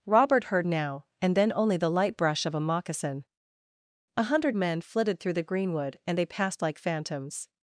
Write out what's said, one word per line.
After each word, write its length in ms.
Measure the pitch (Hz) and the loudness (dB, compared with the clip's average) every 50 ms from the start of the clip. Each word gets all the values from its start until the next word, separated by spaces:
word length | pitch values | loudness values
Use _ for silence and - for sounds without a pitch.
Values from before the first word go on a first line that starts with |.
| _ | _
Robert 380 | 202 208 226 269 277 277 247 - | 4 6 6 6 6 4 2 2
heard 220 | - 208 180 175 | 2 0 0 2
now 400 | 175 170 160 151 143 139 139 - _ _ _ | 2 0 0 -2 -4 -6 -10 -12 _ _ _
and 140 | 190 185 180 | 0 2 4
then 160 | 196 202 220 - | 4 4 2 2
only 220 | - 220 220 190 | 2 2 2 2
the 140 | 170 170 165 | 2 2 0
light 260 | 170 180 196 208 - | 2 2 0 0 0
brush 300 | - 170 156 151 - - | 0 0 0 0 0 -4
of 100 | 165 151 | -2 -2
a 60 | 151 | -2
moccasin. 640 | 156 160 165 175 - - 156 - - 147 135 139 139 _ _ _ _ _ _ _ _ _ _ _ _ _ _ _ _ _ _ | 0 0 -2 -2 -2 -6 -8 -4 -4 -6 -6 -6 -10 _ _ _ _ _ _ _ _ _ _ _ _ _ _ _ _ _ _
A 80 | - 226 | -2 0
hundred 320 | 226 294 311 311 285 233 | 2 0 2 2 2 0
men 260 | 202 185 170 165 165 | 2 0 0 0 -2
flitted 380 | - - - 220 226 214 190 - | -6 -4 -2 0 0 0 -2 -2
through 140 | - 185 165 | -4 -2 -2
the 100 | 175 160 | -2 -2
greenwood 560 | - 185 190 190 185 165 151 139 139 - _ _ | -2 -2 -2 0 0 -2 -2 -4 -4 -8 _ _
and 100 | - 175 | -4 0
they 80 | 180 175 | 0 -2
passed 360 | - - - 196 190 - - | -2 -2 -4 -4 -4 -2 -4
like 180 | - 156 151 - | -4 -4 -4 -4
phantoms. 720 | - 180 165 156 151 - 156 139 135 143 - - - _ _ _ _ | -6 -4 -4 -4 -6 -6 -8 -8 -8 -10 -12 -14 -14 _ _ _ _